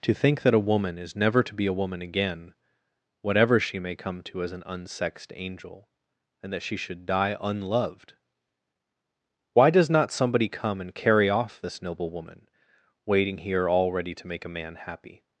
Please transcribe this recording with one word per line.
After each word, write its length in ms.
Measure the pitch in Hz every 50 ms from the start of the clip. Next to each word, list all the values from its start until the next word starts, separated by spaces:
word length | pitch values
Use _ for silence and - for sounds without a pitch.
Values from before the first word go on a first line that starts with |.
| -
To 120 | - 107
think 260 | - - 143 147 139
that 140 | - 131 117
a 100 | 110 101
woman 320 | 101 107 104 98 92 85
is 180 | 85 87 85 -
never 280 | 101 104 110 113 127 117
to 100 | - 107
be 140 | 104 101
a 60 | 98 92
woman 280 | 95 95 92 92 87
again, 540 | 90 87 87 98 98 95 87 82 85 87 _ _ _ _ _ _ _ _ _ _ _ _ _ _
whatever 380 | - 104 98 104 113 113 123 110
she 180 | - - -
may 180 | 95 90 90 87
come 280 | - - 95 90 90 90
to 180 | - - 95
as 100 | 87 85
an 120 | 90 90 87
unsexed 640 | 87 92 90 90 87 - - - 87 _ - - - -
angel, 540 | - 92 92 92 90 - 87 92 95 _ _ _ _ _ _ _ _ _ _ _ _
and 100 | - 98
that 120 | 98 87 -
she 120 | - 107
should 300 | 95 - - 90 87 90
die 320 | 92 95 95 98 101 104 -
unloved! 760 | - 101 104 104 98 95 107 123 113 - 90 - - - _ _ _ _ _ _ _ _ _ _ _ _ _ _ _ _ _ _ _ _ _ _ _ _ _ _ _ _ _
Why 160 | 120 131 156
does 220 | 165 185 170 143
not 200 | 160 156 139 -
somebody 380 | - - 127 123 117 120 117 98
come 320 | - - - 107 101 95
and 140 | 92 90 -
carry 340 | - - 117 110 107 101 98
off 320 | 101 113 120 110 - -
this 220 | - 90 - - -
noble 260 | 90 85 - 90 82
woman, 400 | 85 85 80 85 85 - _ _ _ _ _ _ _ _ _ _ _ _ _
waiting 340 | 107 101 98 98 98 95 87
here 300 | 85 101 95 92 90 85
all 220 | 90 92 92 90
ready 240 | 90 90 87 87 85
to 120 | - -
make 160 | 90 87 82 -
a 60 | 87
man 240 | 85 85 80 80 82
happy? 480 | - - - 85 - _ - - _ _ _ _ _